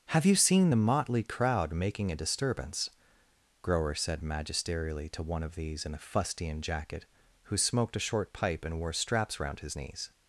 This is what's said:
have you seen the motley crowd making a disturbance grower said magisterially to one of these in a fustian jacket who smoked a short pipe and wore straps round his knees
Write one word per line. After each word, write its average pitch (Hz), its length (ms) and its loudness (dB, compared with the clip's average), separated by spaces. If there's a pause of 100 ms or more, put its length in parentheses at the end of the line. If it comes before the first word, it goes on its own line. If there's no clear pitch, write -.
have 160 180 4
you 196 100 8
seen 185 360 6
the 139 60 6
motley 117 480 4
crowd 107 500 0
making 95 380 -2
a 80 40 -2
disturbance 80 720 -4 (720)
grower 80 340 2
said 78 280 -4
magisterially 78 880 -4
to - 120 -8
one 80 200 -2
of 78 120 -6
these 78 300 -6
in 76 100 -6
a 76 40 -10
fustian 82 600 -2
jacket 78 440 -6 (380)
who - 140 -2
smoked - 380 0
a 107 40 -2
short - 340 -2
pipe 87 320 -2
and 82 140 -4
wore 82 140 -4
straps - 460 -2
round 71 220 -6
his 76 160 -8
knees - 360 -10 (180)